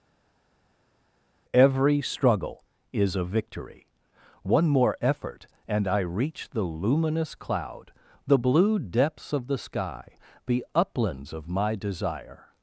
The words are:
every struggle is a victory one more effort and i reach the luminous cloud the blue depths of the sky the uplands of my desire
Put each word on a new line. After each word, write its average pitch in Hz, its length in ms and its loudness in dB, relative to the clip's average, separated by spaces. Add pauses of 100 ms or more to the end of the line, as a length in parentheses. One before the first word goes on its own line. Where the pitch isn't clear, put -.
(1500)
every 135 480 6
struggle 104 640 0 (260)
is 101 240 0
a 92 80 0
victory 87 640 -6 (560)
one 147 260 2
more 127 320 4
effort - 460 -4 (200)
and 104 200 0
i 95 120 0
reach 98 520 -4
the 113 120 -2
luminous 151 720 -2
cloud 67 560 -8 (340)
the 135 140 6
blue 156 420 4
depths 123 540 -2
of 127 140 -2
the 131 120 -2
sky 85 580 -8 (300)
the 123 180 0 (100)
uplands 90 580 -2
of 80 160 -8
my 101 280 -2
desire 87 760 -6 (140)